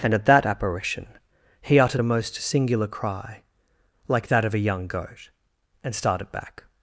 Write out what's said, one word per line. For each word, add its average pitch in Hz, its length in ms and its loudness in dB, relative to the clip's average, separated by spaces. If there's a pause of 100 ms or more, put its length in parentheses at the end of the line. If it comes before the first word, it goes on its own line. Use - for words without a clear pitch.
And 110 120 2
at 104 100 -2
that 139 200 8
apparition 98 640 -4 (540)
he 143 180 4
uttered 127 220 2
a 117 140 0
most 113 240 -4
singular 120 500 0
cry, 101 560 -8 (640)
like 120 220 0
that 113 160 4
of 107 100 -2
a 104 100 0
young 92 220 -2
goat, - 440 -10 (520)
and 127 100 -6
started - 380 -4
back. - 320 -12 (200)